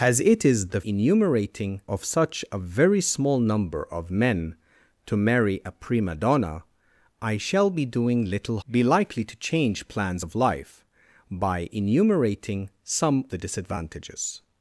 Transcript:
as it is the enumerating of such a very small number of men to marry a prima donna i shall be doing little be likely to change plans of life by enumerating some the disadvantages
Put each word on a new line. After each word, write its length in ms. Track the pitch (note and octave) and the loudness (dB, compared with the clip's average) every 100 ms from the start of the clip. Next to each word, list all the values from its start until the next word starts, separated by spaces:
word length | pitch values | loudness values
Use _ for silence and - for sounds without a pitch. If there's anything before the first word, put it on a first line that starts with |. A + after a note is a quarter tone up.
as 180 | B2 A#2+ | 4 4
it 240 | G3 A3 | 4 6
is 260 | C#3+ A#2 F#2 | 6 4 0
the 120 | G#2 | -4
enumerating 1000 | G#2+ G2+ A#2 G#3+ G3 A#2+ G#2 - G2+ G2 - | -2 0 4 4 4 2 0 -4 -6 -6 -6
of 200 | G2 - | -6 -2
such 400 | D#3+ D#3+ - - | 0 0 -2 -8
a 60 | G2+ | -8
very 440 | F2+ F#2+ F3 G3+ | -6 2 4 4
small 380 | F3+ - C#3 C3+ | 0 0 0 2
number 440 | A2+ G#2+ F#2 D#2+ - | 2 2 -2 -4 -6
of 200 | E2+ E2+ | -8 -4
men 420 | F#2+ B2 G2 D#2+ - _ _ _ _ - | 2 2 2 -4 -10 _ _ _ _ -4
to 80 | G#2+ | 0
marry 440 | G#2+ B2 G#2 G2 F#2 | 2 4 2 0 -6
a 60 | |
prima 420 | - - A#2 F#2+ | -16 -2 -2 0
donna 500 | D#2 G#2+ C#3+ F2+ D#2+ - _ _ _ _ _ | -2 0 2 0 -6 -14 _ _ _ _ _
i 160 | A2 G#2+ | -4 -2
shall 340 | - F#3+ G3+ | 0 2 2
be 120 | E3+ | 0
doing 420 | C3 B2 A#2+ A#2+ G2+ | -2 0 2 2 0
little 340 | G2+ - A2 - | -2 -4 -6 -2
be 140 | A#2+ | 0
likely 400 | B2 F3+ G3+ - | 2 2 0 -4
to 120 | G#2+ - | -8 -8
change 500 | - E3 C3 G2 - | -4 0 0 -2 -6
plans 380 | G#2+ F#2+ F2+ | -4 -4 -4
of 100 | F2 | -6
life 500 | G#2+ A2+ D2 - - _ _ _ _ _ | 0 0 -2 -10 -20 _ _ _ _ _
by 400 | F#2 G2 F2+ F2 | -4 -2 -2 -4
enumerating 1000 | G#2+ G2+ C3 A3 F#3+ A2+ G2+ - G2 G2 _ | -2 2 2 4 2 0 -2 -6 -6 -8 _
some 420 | - - D#3+ C3+ C3 | -8 -2 2 0 -2
the 80 | F#2+ | -8
disadvantages 1040 | - - F2 F2+ E2 E2+ - - - - _ _ | -6 -8 -6 -6 -6 -12 -14 -10 -10 -10 _ _